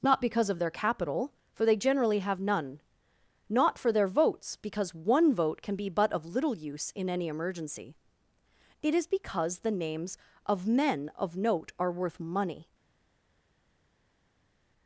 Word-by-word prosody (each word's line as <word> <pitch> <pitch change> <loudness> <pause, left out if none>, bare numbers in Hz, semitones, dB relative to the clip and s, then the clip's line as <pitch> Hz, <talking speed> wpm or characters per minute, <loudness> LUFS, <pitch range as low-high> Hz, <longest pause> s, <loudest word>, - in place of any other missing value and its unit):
Not 270 0 +5
because 230 -3 +2
of 195 -4 -1
their 170 -1 0
capital, 235 - -1 0.2
for 225 - +1
they 220 -1 +7
generally 240 -2 +3
have 195 -1 -2
none; 165 -9 -1 0.7
not 245 +5 +4
for 235 - +2
their 210 -2 +4
votes, 300 +12 +2
because 205 -4 -5
one 255 - +5
vote 160 -7 0
can 200 - -4
be 200 0 -4
but 205 +4 +2
of 160 - -2
little 255 - 0
use 150 -3 -6
in 190 -2 -3
any 180 -1 -2
emergency. 160 0 -6 0.8
It 305 +1 +2
is 340 -2 +2
because 180 - -2
the 225 - -1
names 170 -2 -4 0.3
of 205 -1 -1
men 225 - +2
of 180 -3 -4
note 195 -4 0
are 180 0 0
worth 180 0 -4
money. 170 -1 -4
195 Hz, 155 wpm, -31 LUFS, 170-230 Hz, 0.8 s, they